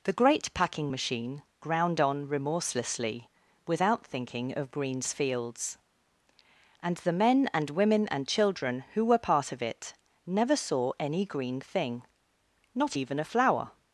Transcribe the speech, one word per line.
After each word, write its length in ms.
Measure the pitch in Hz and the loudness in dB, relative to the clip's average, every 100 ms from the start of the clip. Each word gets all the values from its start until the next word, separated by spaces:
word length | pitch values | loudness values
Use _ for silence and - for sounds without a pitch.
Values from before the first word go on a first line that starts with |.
The 100 | - | -4
great 380 | 185 254 302 - | 4 4 4 -2
packing 380 | - 175 - 147 | 0 0 0 -4
machine 520 | 131 - 120 120 143 _ _ | -4 -4 -4 -4 -10 _ _
ground 400 | 151 165 175 160 | -4 0 2 4
on 300 | 139 143 139 | 2 2 -2
remorselessly, 1000 | 143 139 170 - 123 117 - 117 113 - _ _ _ - | -2 0 -2 -2 -4 -4 -4 -4 -6 -12 _ _ _ -4
without 400 | 165 190 226 - | 2 2 2 -4
thinking 500 | 127 123 120 127 - | -8 -6 -6 -4 -4
of 140 | 135 | -6
greens 420 | 147 135 131 123 | -4 -4 -4 -6
fields; 640 | - 139 123 120 - - - _ _ _ _ _ _ _ _ _ _ | -2 -2 -2 -6 -8 -10 -12 _ _ _ _ _ _ _ _ _ _
and 160 | 175 170 | -6 -2
the 120 | 175 | 0
men 380 | 170 226 262 269 | 2 4 4 4
and 180 | 165 147 | 0 0
women 360 | 156 208 214 214 | 2 4 4 2
and 200 | 139 135 | -2 -2
children 560 | - 208 185 131 127 - | 2 2 2 -2 -4 -4
who 100 | 214 | -2
were 140 | 226 233 | 4 2
part 320 | - 151 135 | 4 2 2
of 100 | 131 | -6
it 340 | 117 - - - _ _ | -6 -6 -14 -18 _ _
never 300 | - 190 240 | -4 0 2
saw 380 | 302 - 139 123 - | 2 2 0 0 -2
any 240 | 151 165 | -2 -2
green 340 | 202 143 127 131 | -2 -4 -4 -6
thing, 440 | - 196 135 120 - _ _ _ _ _ _ 247 | -4 -4 -4 -6 -12 _ _ _ _ _ _ -4
not 200 | - | -2
even 280 | 139 131 143 | -2 -2 -2
a 40 | |
flower. 460 | 156 226 254 131 113 _ _ | 0 2 2 2 -4 _ _